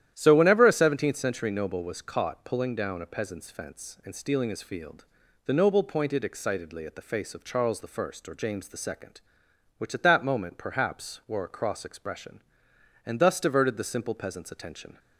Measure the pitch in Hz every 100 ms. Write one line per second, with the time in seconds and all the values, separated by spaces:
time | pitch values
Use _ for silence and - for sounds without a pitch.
0 | _ - 156 151 170 214 240 - 160 139
1 | 147 131 131 117 113 101 98 90 87 87
2 | - 127 87 - - 127 127 110 101 90
3 | 85 - 104 85 - - 76 - - -
4 | - - - 139 117 95 - 92 76 -
5 | _ _ _ _ - 139 202 196 - 156
6 | 147 143 107 - 110 98 85 82 76 -
7 | - 110 90 - - 127 117 104 - -
8 | 80 - - 80 113 101 - 85 - 82
9 | - - _ _ _ _ _ _ 113 120
10 | 175 160 127 127 90 - 101 131 113 -
11 | - - - 107 90 - 110 - - -
12 | 101 90 - - _ _ _ _ _ _
13 | - 117 175 - 165 135 131 110 104 120
14 | 117 110 98 87 80 - 87 - - -
15 | _